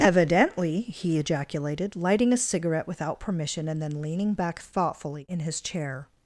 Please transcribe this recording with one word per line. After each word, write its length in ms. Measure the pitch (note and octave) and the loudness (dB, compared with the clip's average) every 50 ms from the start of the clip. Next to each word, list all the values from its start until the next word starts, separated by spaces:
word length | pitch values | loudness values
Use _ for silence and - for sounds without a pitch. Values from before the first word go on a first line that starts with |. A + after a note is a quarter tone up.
| D4 | 6
"Evidently!" 760 | G3+ F3 F3+ E3+ D3 E3 F3+ B3+ F4+ - - F3 E3 D#3 F#3+ | 8 8 6 6 6 6 6 4 4 2 -2 -2 0 0 -2
he 380 | A#3+ - E3+ - - F3 D#3+ D#3 | -4 -4 -8 -4 -2 0 2 2
ejaculated, 760 | C#3+ - E3 C#3 C#3+ - - D3+ C#3+ D3 D3+ D#3 F3+ G3+ - | 2 0 0 -2 -2 -4 -6 -4 -4 -4 -2 -4 -4 -4 -4
lighting 380 | F3 E3+ F3+ G3+ G#3+ A#3+ A#3+ B3 | -2 2 2 4 4 4 4 4
a 40 | |
cigarette 500 | B3 - - - E3 E3 E3+ D#3+ D#3+ - | 2 0 -2 -2 0 0 0 0 0 -2
without 320 | - F3 - D#3 D#3 - - | -4 -6 -4 -4 -4 -4 -6
permission 480 | - - F#3 E3 D3+ D3 - E3+ D#3 | -4 -4 -2 -2 -2 -4 -4 -4 -4
and 120 | D#3 D#3 D#3 | -4 -4 -4
then 220 | D3+ D3+ D3+ D3 | -4 -4 -4 -6
leaning 320 | D3+ D#3 E3 F3+ G3+ G#3+ G#3 | -4 -4 -4 -2 0 -2 0
back 260 | - F3+ E3+ E3 - | 0 -2 -4 -4 -8
thoughtfully 680 | - - - F#3+ F3+ D3+ - - - D3+ C#3+ D3+ C#3 - | -14 -4 -2 0 0 0 -2 -4 -10 -10 -10 -10 -10 -8
in 120 | F3+ E3+ | -6 -6
his 200 | D3+ E3 D3+ - | -4 -4 -6 -6
chair. 460 | - - - F3 D3+ C#3 C3+ C3 C#3 _ _ _ _ | -8 -6 -6 -6 -6 -6 -8 -10 -14 _ _ _ _